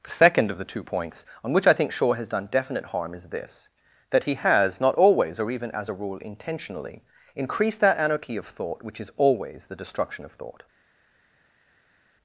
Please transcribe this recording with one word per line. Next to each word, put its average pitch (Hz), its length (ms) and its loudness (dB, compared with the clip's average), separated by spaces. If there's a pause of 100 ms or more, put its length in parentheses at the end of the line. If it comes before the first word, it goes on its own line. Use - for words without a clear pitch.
The - 80 -14
second 165 380 6
of 95 80 -6
the 92 80 -6
two - 180 -10
points 85 420 -6 (180)
on 120 100 -4
which 190 140 4
I 170 60 8
think 156 180 0
Shaw 123 220 0
has 117 140 -6
done 101 200 -4
definite 131 380 -2
harm 85 280 -6
is 87 160 -14
this: - 400 -10 (400)
that 131 140 4
he 147 100 -2
has 113 480 2
(not 131 140 4
always 120 440 6
or 110 120 -2
even 120 220 -6
as 104 180 -6
a 95 100 -8
rule 98 200 -6
intentionally) - 840 -10 (300)
increased 208 460 -2
that 196 180 4
anarchy 151 380 -2
of 95 100 -6
thought - 380 -8
which 110 160 -12
is 104 180 -10
always 104 480 2
the 95 160 -12
destruction - 420 -6
of - 100 -16
thought. - 280 -14 (1600)